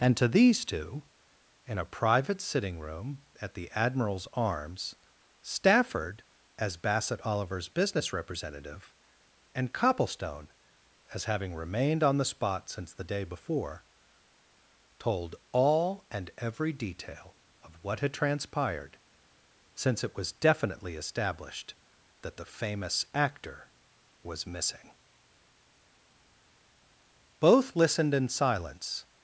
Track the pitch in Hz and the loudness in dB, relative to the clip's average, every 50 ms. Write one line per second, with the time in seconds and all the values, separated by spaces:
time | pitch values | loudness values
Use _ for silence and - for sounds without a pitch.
0 | 127 127 117 - 127 117 131 202 247 247 226 - - - - 80 78 82 - 151 | 6 6 6 6 4 6 8 8 10 10 8 6 0 -4 -4 -4 -4 -6 -8 -10
1 | - _ _ _ _ _ _ _ _ _ _ _ _ - 110 95 82 - - - | -12 _ _ _ _ _ _ _ _ _ _ _ _ -6 -4 -4 -4 -6 -4 0
2 | - 110 117 127 135 196 202 185 - - - 139 101 95 87 82 78 78 80 82 | 4 6 6 4 4 2 -4 -4 -4 -2 -2 0 0 0 -4 -6 -6 -6 -8 -6
3 | 101 139 143 139 _ _ _ - 107 98 - 92 87 - - 107 113 127 131 135 | -6 -8 -8 -10 _ _ _ -10 -10 -8 -8 -8 -10 -6 0 0 0 2 2 0
4 | 117 104 98 92 - - - 123 117 104 87 76 76 80 92 92 - - - _ | 0 0 -2 -4 -6 -6 -2 0 0 0 0 -2 -4 -8 -10 -10 -10 -12 -12 _
5 | _ _ _ _ _ _ _ _ - - - - - 196 202 240 240 - - 85 | _ _ _ _ _ _ _ _ -14 -10 -10 2 4 6 6 6 4 2 -2 -4
6 | 80 80 107 - - _ _ _ _ _ _ - 110 101 87 85 - 110 104 113 | -4 -6 -8 -12 -18 _ _ _ _ _ _ -4 -4 -4 -4 -2 0 0 0 0
7 | - - 117 101 - 110 104 104 101 87 95 92 87 - _ 170 190 196 - 160 | 0 -2 -4 -4 -2 -2 -2 -2 -2 -2 -4 -6 -6 -4 _ 0 0 0 0 -2
8 | - - - 87 82 - 90 - - 78 73 73 71 73 76 101 - - _ _ | -2 -2 -4 -4 -6 -6 -8 -8 -8 -8 -10 -10 -12 -12 -12 -12 -16 -20 _ _
9 | _ _ _ _ _ _ _ _ _ _ _ 131 127 123 - - - 262 254 - | _ _ _ _ _ _ _ _ _ _ _ -4 -4 -4 0 4 4 4 6 4
10 | 127 - - - 95 82 73 76 76 - _ _ _ _ _ _ _ _ _ _ | 2 0 0 -6 -6 -6 -6 -8 -12 -16 _ _ _ _ _ _ _ _ _ _
11 | _ - - 92 - - 107 98 98 92 85 82 82 85 95 113 135 147 160 160 | _ -10 -8 -6 -2 -2 -2 -2 -2 -4 -6 -6 -6 -4 -2 0 2 2 2 4
12 | 156 139 139 139 135 - - - 117 101 95 90 - - - - 92 - - - | 4 4 4 4 0 -2 -2 -2 -2 -2 -2 -2 -6 -10 -10 -10 -10 -10 -10 -12
13 | 92 85 101 101 98 82 90 - - - 160 139 90 71 78 - _ _ _ _ | -6 -4 -4 -4 -4 -6 -10 -12 -6 -4 -4 -2 -2 -4 -10 -14 _ _ _ _
14 | _ _ _ _ _ _ _ _ _ _ _ _ _ _ _ _ _ _ _ _ | _ _ _ _ _ _ _ _ _ _ _ _ _ _ _ _ _ _ _ _
15 | - 120 104 90 87 85 87 - _ _ - 127 131 143 151 160 170 180 196 190 | -2 0 0 0 -4 -8 -10 -14 _ _ 2 4 4 4 4 2 2 0 -4 -6
16 | _ _ - 101 92 - - - 117 117 110 - 156 160 147 131 120 95 87 - | _ _ -8 -8 -8 -8 -8 -6 -6 -6 -4 -4 -4 -4 -2 -4 -6 -6 -6 -10
17 | - - 76 - - - - _ _ _ _ _ - - - - - 98 110 - | -14 -14 -14 -16 -18 -20 -20 _ _ _ _ _ -20 -20 -20 -10 -6 -6 -2 -2
18 | 143 139 143 - 151 143 147 143 - - - - 139 110 87 73 71 78 - - | -2 -4 0 0 0 0 0 -2 -4 -4 -2 0 0 0 -2 -4 -8 -12 -18 -20
19 | _ _ _ _ _ _ _ _ _ _ _ _ _ _ _ - - 135 120 - | _ _ _ _ _ _ _ _ _ _ _ _ _ _ _ 0 0 0 2 2
20 | - 113 - - 92 - - _ - 156 151 - - 104 - - 98 90 82 78 | -2 -6 -4 -6 -6 -6 -4 _ 4 4 4 4 0 -4 -4 -6 -8 -8 -8 -8
21 | - - - 120 110 95 87 82 85 - - - - - - _ _ _ _ _ | -10 -6 -4 -2 0 0 -2 -4 -10 -12 -12 -12 -14 -14 -18 _ _ _ _ _
22 | _ _ _ _ - 82 - - 87 - - - 117 107 104 101 98 85 - - | _ _ _ _ -10 -10 -10 -10 -14 -14 -8 -6 -4 -4 -2 -4 -4 -4 -4 -4
23 | - _ - 143 147 135 143 - - 80 69 - - - _ _ _ _ _ _ | -4 _ 0 2 2 2 0 -8 -14 -14 -14 -14 -20 -20 _ _ _ _ _ _
24 | _ _ _ _ - 85 82 76 - - 87 85 - - - - - - - _ | _ _ _ _ -10 -8 -8 -8 -8 -8 -6 -4 -4 -4 -6 -8 -20 -20 -20 _
25 | _ _ _ _ _ _ _ _ _ _ _ _ _ _ _ _ _ _ _ _ | _ _ _ _ _ _ _ _ _ _ _ _ _ _ _ _ _ _ _ _
26 | _ _ _ _ _ _ _ _ _ _ _ _ _ _ _ _ _ _ _ _ | _ _ _ _ _ _ _ _ _ _ _ _ _ _ _ _ _ _ _ _
27 | _ _ _ _ _ _ _ _ 151 165 226 269 254 - - 170 165 156 - - | _ _ _ _ _ _ _ _ 8 8 8 8 6 2 4 4 4 4 4 2
28 | 156 147 143 135 131 120 - - 143 127 113 92 85 76 76 87 - - - - | 2 2 4 2 2 0 0 2 2 2 2 2 -2 -6 -10 -12 -10 -10 -10 -10
29 | - _ _ _ | -12 _ _ _